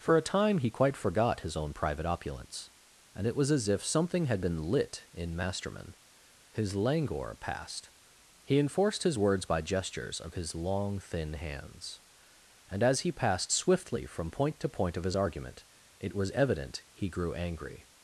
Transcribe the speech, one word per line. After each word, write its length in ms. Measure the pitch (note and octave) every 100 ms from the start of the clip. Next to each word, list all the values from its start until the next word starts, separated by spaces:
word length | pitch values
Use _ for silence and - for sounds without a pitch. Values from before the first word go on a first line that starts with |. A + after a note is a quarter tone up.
For 160 | - D#3+
a 100 | D#3
time 300 | G3 G#3+ G3
he 140 | A#2+
quite 260 | - C#3 C3+
forgot 440 | G#2 F2 A#2 -
his 140 | E2
own 180 | D#2 D2+
private 340 | - D#2 D2+ D#2+
opulence. 640 | F2 - C#2 - - - - - - -
And 140 | - A2+
it 80 |
was 160 | B2 C#3
as 180 | D3 G2+
if 140 | G2+
something 420 | - D#3 F3 F3+
had 160 | D3+ G2+
been 240 | F2+ E2
lit 440 | D#2 - - - -
in 220 | - E2+
Masterman. 580 | E2+ F#2 - - G1+ - - - - - - -
His 200 | - G#2
languor 640 | G2 A2+ D#3+ D3 D2 A#1+ -
passed. 480 | - - - - - - - - - -
He 140 | - C#3
enforced 440 | D3 - G#3 -
his 160 | F#3 B2+
words 280 | G2+ G2 -
by 160 | E2
gestures 580 | D#2+ F#2+ F#2 - A#1+ -
of 160 | E2 F#2
his 180 | E2
long, 460 | E2 F2 G2 G2+ G2+
thin 340 | - E2+ D#2
hands. 680 | D2+ D#2+ C#2 - - - - - - - - - - -
And 140 | G2
as 160 | A#2+ C3+
he 120 | F3
passed 400 | - A#2 F2+ -
swiftly 540 | - - F#3 - - C2
from 240 | - E2
point 300 | - C#3+ -
to 100 | D3+
point 280 | - F2+ F2
of 60 |
his 140 | F2+
argument 480 | F#2+ G2 D2+ B1+ - - - - -
it 120 | G2
was 180 | G2+ F#2+
evident 520 | - C3+ E2 C2+ - -
he 140 | - G2
grew 260 | F2 E2+
angry. 520 | D2 F2 D#2+ C#2+ - - -